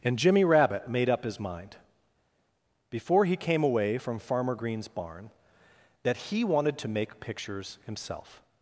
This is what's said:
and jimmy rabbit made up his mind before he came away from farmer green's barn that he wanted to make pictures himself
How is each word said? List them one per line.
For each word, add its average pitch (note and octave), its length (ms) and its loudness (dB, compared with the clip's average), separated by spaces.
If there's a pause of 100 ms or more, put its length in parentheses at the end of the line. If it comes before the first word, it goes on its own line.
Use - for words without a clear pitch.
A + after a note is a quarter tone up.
and B2 140 0
jimmy F#3 260 6
rabbit D3+ 460 4
made B2 220 2
up A#2+ 140 2
his A2 160 -6
mind F#2 360 -10 (1160)
before F3 340 2
he F3 120 2
came D#3+ 260 0
away A2+ 360 2
from A#2+ 240 -6
farmer B2+ 360 -2
green's A2+ 340 -6
barn F2 420 -12 (760)
that B2 120 0
he A3 280 -4
wanted D3+ 340 0
to A#2 100 -8
make G#2+ 320 -4
pictures - 680 -10
himself - 560 -12 (200)